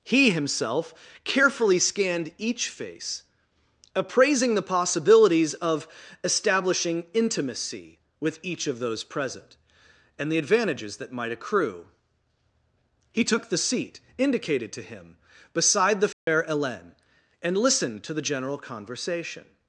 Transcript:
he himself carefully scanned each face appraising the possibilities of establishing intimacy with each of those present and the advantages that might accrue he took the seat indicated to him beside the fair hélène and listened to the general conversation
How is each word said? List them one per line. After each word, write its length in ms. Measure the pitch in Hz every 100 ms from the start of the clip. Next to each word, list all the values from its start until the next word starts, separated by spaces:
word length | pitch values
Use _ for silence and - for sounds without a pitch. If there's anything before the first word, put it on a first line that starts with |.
he 280 | - 262 262
himself 640 | 165 143 - 135 143 165 - - -
carefully 560 | - 262 277 - 220 180
scanned 520 | - - 190 170 160 -
each 320 | 220 240 -
face 540 | - 101 85 - - _ _ _ _ _ _ _
appraising 600 | 190 190 240 269 277 254
the 60 | 208
possibilities 920 | - 185 180 170 151 226 214 165 156
of 320 | - 170 156 - - - -
establishing 800 | - - 208 190 185 170 175 165 170
intimacy 880 | 226 226 - 139 110 - 110 82 82 _ _
with 200 | 151 151
each 260 | 180 165 151
of 120 | 120
those 240 | 120 110
present 540 | - 151 131 92 - - _ _ - _ _ -
and 140 | 147
the 60 | 160
advantages 600 | 139 220 214 123 104 -
that 140 | -
might 200 | 123 117
accrue 540 | 117 - 208 135 87 85 _ _ _ _ _ _ _ _ _ _ _ _
he 120 | 220
took 260 | 226 220 -
the 80 | 175
seat 420 | - 226 123 - _ -
indicated 540 | 277 240 - 139 107
to 80 | -
him 360 | 101 107 85 85 _ - -
beside 460 | 165 160 208 190 214
the 80 | 202
fair 360 | - - 160 160
hélène 460 | 151 139 101 87 _ _ _ _ _
and 160 | 170 190
listened 460 | 254 262 151 107
to 100 | -
the 80 | 156
general 360 | 139 139 131 143
conversation 840 | - 117 104 123 - 170 165 - - _